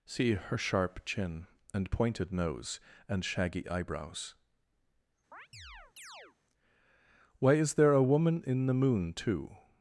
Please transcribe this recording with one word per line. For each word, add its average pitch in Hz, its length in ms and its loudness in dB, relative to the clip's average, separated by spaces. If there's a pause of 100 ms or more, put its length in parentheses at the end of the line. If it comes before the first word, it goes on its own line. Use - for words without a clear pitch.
See 120 280 0
her 98 240 -4
sharp - 480 -2
chin 85 420 -6 (260)
and 95 200 -2
pointed 113 420 -2
nose 82 460 -4 (300)
and 95 160 -4
shaggy 90 440 -4
eyebrows." 80 680 -8 (3000)
"Why, 131 160 6
is 156 220 2
there 147 180 8
a 135 100 6
woman 165 400 4
in 131 220 0
the 131 80 2
moon, 117 400 2
too?" - 420 -4 (240)